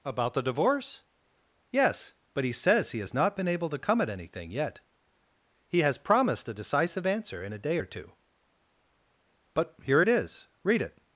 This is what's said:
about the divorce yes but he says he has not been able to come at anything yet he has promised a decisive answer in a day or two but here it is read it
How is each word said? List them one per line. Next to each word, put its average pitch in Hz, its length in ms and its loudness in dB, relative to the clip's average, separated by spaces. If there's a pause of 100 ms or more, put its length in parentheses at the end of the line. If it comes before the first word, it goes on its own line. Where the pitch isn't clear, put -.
about 120 300 -2
the 139 80 0
divorce 160 640 0 (680)
yes 247 440 0 (180)
but 139 100 -2
he 127 80 0
says 196 400 2
he 117 80 -4
has 98 140 -6
not 170 220 0
been 185 120 -2
able 175 220 -2
to 147 80 -6
come 226 240 0
at 143 80 -2
anything 87 400 -10
yet 127 320 -6 (880)
he 175 120 2
has 147 200 4
promised 208 500 2
a 107 60 -6
decisive 156 500 -2
answer 190 380 -4
in 101 100 -8
a 107 60 -10
day 151 180 -2
or 165 100 -2
two - 280 -14 (1400)
but - 300 -2
here 139 180 4
it 185 100 4
is 180 400 -2 (140)
read 196 200 2
it - 160 -8 (160)